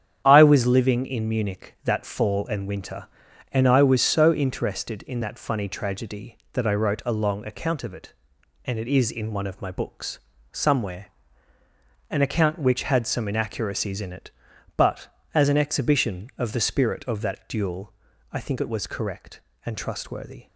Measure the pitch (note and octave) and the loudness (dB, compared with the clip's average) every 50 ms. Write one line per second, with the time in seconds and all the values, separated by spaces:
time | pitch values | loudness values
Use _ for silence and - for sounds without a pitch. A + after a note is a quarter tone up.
0 | _ _ _ _ _ C3 C#3+ D3+ D#3 D3 D3 C3+ A#2 B2 B2 C3 B2 B2+ A#2+ A#2+ | _ _ _ _ _ 8 10 10 10 10 8 6 4 4 4 4 4 4 0 0
1 | C3 - C3 A#2 A2 A2 A2+ A2 G#2+ G2+ F#2 _ - - _ _ _ - G#2 - | -2 -4 -4 -4 -2 -2 0 0 -2 -2 -4 _ -16 -20 _ _ _ -2 -2 -2
2 | - - - - A#2+ G#2 G2+ G2+ G2+ - A2+ G2 G2 G2 G2+ G2+ F#2+ - - - | -4 -10 -2 0 0 0 2 -2 -2 -2 -4 -4 -4 -4 -4 -6 -6 -8 -12 -12
3 | - _ _ _ _ _ - - - _ - C3 C3 B2+ B2 C3+ C#3+ C3 C3 B2 | -12 _ _ _ _ _ -20 -20 -20 _ 0 2 4 6 6 6 6 6 4 4
4 | - - - D#3+ D#3 E3 D#3+ D#3+ C#3+ C3 B2+ - B2+ G#2+ F#2+ - - - A2+ G2 | 2 0 2 4 4 4 4 2 -2 -2 -2 -2 -4 -4 -4 -6 -8 -8 -8 -10
5 | - - C3 A#2+ A#2 G#2 A#2+ - - - A2+ G#2+ G2+ G2 - - - G2+ G2 - | -8 -8 -6 -4 -4 -6 -8 -10 -6 -4 -4 -2 -2 -6 -6 -6 -6 -6 -4 -6
6 | A#2+ G2+ - G#2 G#2+ A#2 - _ _ _ _ B2+ G#2+ A2 G2+ G#2 A2 G#2 G2+ - | -8 -10 -10 -12 -12 -14 -18 _ _ _ _ -2 0 0 0 2 2 0 0 -2
7 | - B2 A2+ G#2+ G#2+ G#2 G2 G#2 G2+ G#2+ - - - E3 E3 C#3 - G#2 F2+ D#2 | -2 -2 -2 0 0 0 0 -2 -6 -12 -12 -6 -4 -4 -2 -2 -6 -10 -10 -12
8 | - - _ _ _ _ _ _ _ _ _ _ _ - A#2+ A2 A#2 A#2 C#3 C3+ | -16 -20 _ _ _ _ _ _ _ _ _ _ _ -4 -4 -4 -2 2 2 2
9 | B2 A2 A#2+ - A2 A2 G#2+ G2+ G2+ G2 F#2 - G#2 F#2 F#2 - A2+ - _ _ | 2 2 -2 -6 -6 -4 -2 -2 -4 -4 -6 -6 -8 -8 -4 -4 -6 -6 _ _
10 | - - - - _ _ _ _ _ _ - - - D3+ C#3+ C3 A2 F#2+ F2+ F2+ | -12 -12 -12 -12 _ _ _ _ _ _ -10 -2 0 2 2 2 0 -4 -6 -10
11 | G2+ - _ _ _ _ _ _ _ _ _ _ _ _ _ _ _ _ _ _ | -12 -16 _ _ _ _ _ _ _ _ _ _ _ _ _ _ _ _ _ _
12 | _ _ - C#3+ C#3+ C#3 - E3 D#3+ D3+ D#3 - C#3+ B2+ B2 - - - C3 B2+ | _ _ 0 0 0 2 2 2 2 2 2 2 2 2 2 2 0 0 0 0
13 | A#2+ - - B2+ A2 G#2 G#2 A2 A2 - - - A2+ G2+ G2 - - G2+ G2 G2+ | 0 0 -4 -2 -2 -2 -2 -2 -2 -4 -4 -4 -4 -4 -4 -4 -4 -4 -4 -6
14 | G#2 F2+ F2+ F#2 _ - _ _ _ _ - - _ - _ - C#3+ A2 - - | -6 -8 -8 -12 _ -20 _ _ _ _ -20 -20 _ -12 _ 2 2 2 2 -4
15 | - - _ _ _ _ - D#3 C#3+ C#3 C#3+ D3 D3 C#3+ - - B2 C3+ D3 - | -20 -20 _ _ _ _ 2 2 2 4 2 2 0 0 -2 -2 0 2 2 2
16 | - A#2 F#2 F2+ G2+ B2+ _ - B2+ A2 G#2+ A#2 - - - - C3 A2+ F#2+ - | 0 -2 -4 -6 -10 -14 _ -6 -6 -4 -2 -2 -2 -2 0 0 0 0 0 -4
17 | - - A2+ G#2 A2 G2+ F#2 - _ _ - G#2+ G2+ F#2 F2 F#2 G2 - _ _ | -4 -6 -4 -4 -4 -6 -6 -6 _ _ -4 -2 -2 -2 -4 -6 -10 -14 _ _
18 | _ _ _ _ _ _ - A#2+ - - C3+ - D3+ - A2+ G#2+ - - - - | _ _ _ _ _ _ -8 -8 -4 -4 -2 -2 -2 -4 -4 -6 -4 -6 -6 -4
19 | A2+ G2+ F2 - - - - - _ _ _ _ _ A#2+ A2+ - - - G#2 - | -4 -4 -6 -8 -14 -20 -20 -20 _ _ _ _ _ -8 -8 -6 -6 -8 -8 -8
20 | - - - G#2 - - B2+ B2+ A#2+ _ _ | -10 -10 -10 -10 -10 -12 -14 -16 -18 _ _